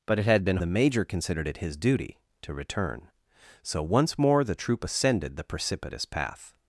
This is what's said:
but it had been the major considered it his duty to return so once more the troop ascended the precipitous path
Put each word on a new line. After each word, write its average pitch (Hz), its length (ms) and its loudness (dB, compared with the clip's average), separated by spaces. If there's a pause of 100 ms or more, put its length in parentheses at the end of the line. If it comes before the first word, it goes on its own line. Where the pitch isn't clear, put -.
but 107 140 2
it 101 60 0
had 107 180 6
been 92 160 4
the 90 60 0
major 113 380 2
considered 80 440 -2
it 71 100 -6
his 80 180 -6
duty 113 420 0 (240)
to - 120 -8
return 71 560 -6 (520)
so - 200 -4
once 113 360 2
more 143 260 4
the 104 100 -2
troop - 300 -2
ascended 90 520 0
the 76 80 -10
precipitous - 600 -6
path - 500 -8 (140)